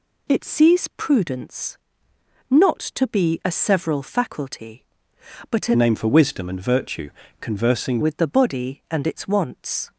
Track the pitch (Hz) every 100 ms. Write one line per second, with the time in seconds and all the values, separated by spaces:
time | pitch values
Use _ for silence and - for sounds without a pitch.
0 | _ _ - 277 - - 320 349 - -
1 | - 269 175 127 - - - - _ _
2 | _ _ _ _ _ 277 381 - - -
3 | 262 202 165 165 180 - - 185 - 143
4 | 139 - 247 - 135 - 113 113 _ _
5 | _ _ - - - 220 - 120 120 107
6 | 113 143 143 - 90 92 101 127 123 -
7 | 73 - - _ - 101 117 123 - 123
8 | 156 - 143 262 240 131 127 143 _ 156
9 | 143 - - 208 143 160 - - -